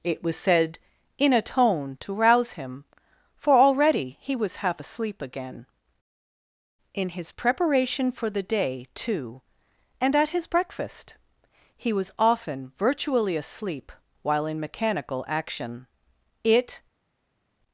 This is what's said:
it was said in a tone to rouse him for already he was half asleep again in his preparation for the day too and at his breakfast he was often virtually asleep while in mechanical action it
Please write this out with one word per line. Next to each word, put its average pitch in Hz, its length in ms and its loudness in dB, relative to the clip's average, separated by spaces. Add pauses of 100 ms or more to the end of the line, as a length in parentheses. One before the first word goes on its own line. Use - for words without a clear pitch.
it 170 200 -4
was 165 120 -2
said 165 440 2 (400)
in 285 120 4
a 233 120 4
tone 156 560 2
to - 140 -8
rouse 233 400 4
him 131 320 -10 (500)
for 285 200 4
already 262 640 4
he 277 160 -4
was 226 280 -4
half 180 180 -2
asleep - 420 -8
again 131 460 -10 (1300)
in 185 180 -4
his 180 220 -10
preparation 262 800 0
for 220 200 -4
the 196 120 -4
day 135 520 -2
too 131 460 -4 (580)
and 269 160 2
at 294 140 4
his 339 180 -4
breakfast - 680 -4 (600)
he 233 160 -2
was 190 260 -2
often 160 580 2
virtually 233 580 0
asleep 151 560 -6 (320)
while 151 240 0
in 156 120 -4
mechanical 156 680 -4
action 127 600 -6 (580)
it 226 360 2 (920)